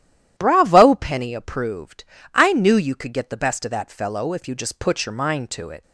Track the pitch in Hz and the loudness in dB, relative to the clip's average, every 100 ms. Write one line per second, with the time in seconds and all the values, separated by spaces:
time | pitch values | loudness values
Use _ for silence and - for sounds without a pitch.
0 | _ _ _ _ 208 359 277 175 262 269 | _ _ _ _ 0 2 6 8 8 6
1 | - 135 120 117 - 139 120 92 73 - | -4 -6 -6 -10 -10 -6 -6 -8 -14 -20
2 | - - - - 349 330 190 220 143 131 | -20 -20 -6 2 2 4 4 4 0 -8
3 | 127 127 - - 135 - 117 110 98 - | -8 -8 -8 -4 -4 -4 -6 -8 -8 -8
4 | 101 107 135 180 - 127 117 - - 170 | -6 -4 -6 -6 -10 -10 -10 -4 -4 -4
5 | - 110 143 151 120 - 82 80 _ | -6 -4 -4 -4 -6 -12 -12 -14 _